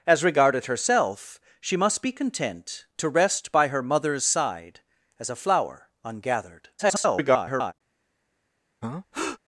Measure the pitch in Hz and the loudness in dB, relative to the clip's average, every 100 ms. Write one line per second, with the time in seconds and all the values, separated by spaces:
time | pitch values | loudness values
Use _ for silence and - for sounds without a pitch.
0 | - 160 175 151 139 131 - 120 - 240 | 4 4 4 4 4 2 -2 -4 2 2
1 | 110 101 - - _ _ - 180 202 - | 2 -4 -14 -20 _ _ -4 0 0 0
2 | 262 254 269 - 127 87 - - _ - | -4 -4 -6 -2 -6 -6 -14 -16 _ -6
3 | 160 151 190 - - 156 143 139 127 147 | 0 2 2 0 0 2 2 0 0 0
4 | 151 139 - 170 135 87 85 - _ _ | 0 -2 0 0 -2 -6 -14 -20 _ _
5 | _ _ 117 120 190 180 80 67 _ _ | _ _ -10 -6 2 2 0 -8 _ _
6 | 113 110 127 117 90 85 - - 208 202 | -12 -8 -2 -2 -4 -20 -20 -2 0 2
7 | 196 123 135 123 95 131 107 - _ _ | 0 0 4 2 2 -4 -4 -8 _ _
8 | _ _ _ _ _ _ _ _ 117 156 | _ _ _ _ _ _ _ _ -12 -12
9 | - 285 330 - | -12 -8 -6 -6